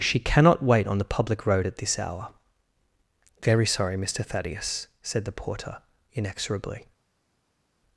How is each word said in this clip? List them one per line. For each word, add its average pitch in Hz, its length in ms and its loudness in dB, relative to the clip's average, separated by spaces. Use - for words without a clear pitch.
She - 160 0
cannot 151 460 6
wait 113 240 4
on 101 100 0
the 98 160 -2
public 110 320 -2
road 95 220 2
at 92 100 -4
this - 240 -4
hour." 87 320 -8
"Very 113 240 4
sorry, 98 320 0
Mister - 260 -4
Thaddeus," - 640 -6
said 104 240 -4
the 101 60 -8
porter, - 500 -10
inexorably. 101 760 -6